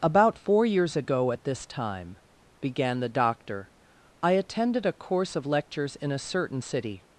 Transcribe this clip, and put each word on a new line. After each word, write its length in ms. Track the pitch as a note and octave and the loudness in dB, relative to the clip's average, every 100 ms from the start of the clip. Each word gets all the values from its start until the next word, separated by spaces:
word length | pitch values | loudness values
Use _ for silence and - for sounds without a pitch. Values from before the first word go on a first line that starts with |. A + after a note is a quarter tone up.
"About 320 | E3 F#3 A3 | 4 6 6
four 300 | - - G#3 | 4 2 4
years 300 | A#3 F#3+ F3 | 6 4 2
ago 360 | D#3 C3+ C3 B2+ | 0 0 2 2
at 120 | A#2+ | 0
this 240 | C#3+ B2+ - | -4 -6 -8
time," 500 | - A2+ F#2+ F2 F#2 _ _ _ _ | -6 -4 -6 -10 -16 _ _ _ _
began 420 | C#3 B2+ B2+ B2 | -6 -2 -2 0
the 80 | B2 | -2
Doctor, 600 | B2 A#2 A#2 - G2+ G2 _ _ _ _ _ | 2 2 0 -8 -10 -10 _ _ _ _ _
"I 80 | F3 | 2
attended 520 | F#3+ F#3+ - A#3+ A#3+ | 2 0 -2 0 0
a 100 | G3 | -2
course 420 | - - F3+ F#3+ | -4 -2 -2 0
of 100 | E3 | -4
lectures 500 | C#3 D3 - - C#3+ | -2 -2 -2 -6 -6
in 160 | - D3 | -6 -4
a 60 | C#3 | -4
certain 460 | - F#3 E3+ C3 | -4 -4 -4 -6
city. 420 | - C3+ A2+ G2 _ | -4 -6 -6 -10 _